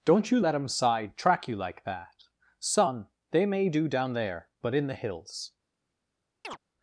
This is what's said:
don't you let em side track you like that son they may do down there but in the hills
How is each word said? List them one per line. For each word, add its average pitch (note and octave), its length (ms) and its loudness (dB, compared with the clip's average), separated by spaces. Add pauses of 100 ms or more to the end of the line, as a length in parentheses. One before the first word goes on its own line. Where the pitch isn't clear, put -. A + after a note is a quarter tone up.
don't G3+ 280 6
you B3 80 4
let D#3+ 160 2
em C#3 140 -2
side A2+ 480 -2
track - 320 0
you A2+ 80 -4
like F2+ 280 -8
that F#2 300 -8 (440)
son C3 500 0 (220)
they F3 140 4
may G3 240 0
do D#3 200 2
down C3 240 -2
there G2+ 360 -4 (120)
but A#2+ 140 -2
in C#3+ 120 0
the C3 80 -6
hills - 580 -10 (1300)